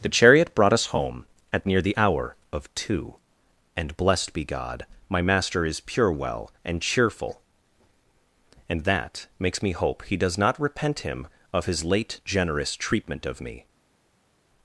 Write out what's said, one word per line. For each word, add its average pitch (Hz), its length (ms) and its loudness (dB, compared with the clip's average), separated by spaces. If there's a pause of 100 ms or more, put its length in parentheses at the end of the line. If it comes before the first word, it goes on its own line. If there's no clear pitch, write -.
The - 80 -4
chariot 139 460 8
brought 101 180 6
us - 140 2
home 64 380 -4 (280)
at 98 140 -2
near 95 140 4
the 95 160 0
hour 82 400 0 (160)
of 76 200 -8
two; - 440 -6 (580)
and, 80 220 -6
blessed 92 360 0
be 80 120 -6
God, 62 400 -8 (240)
my 90 120 0
master 90 440 0
is 80 160 -4
pure 110 300 0
well, 62 420 -6 (100)
and 85 180 -4
cheerful; - 600 -2 (1300)
and 80 160 -4
that 92 420 -4 (140)
makes 92 200 -2
me 98 120 -2
hope 76 320 -2
he 98 120 -4
does 90 200 0
not 104 240 2
repent 147 400 -4
him 65 260 -8 (260)
of 90 120 0
his 80 180 -2
late 98 420 -2
generous 82 520 -2
treatment - 480 -4
of 65 180 -8
me. 60 240 -14 (1000)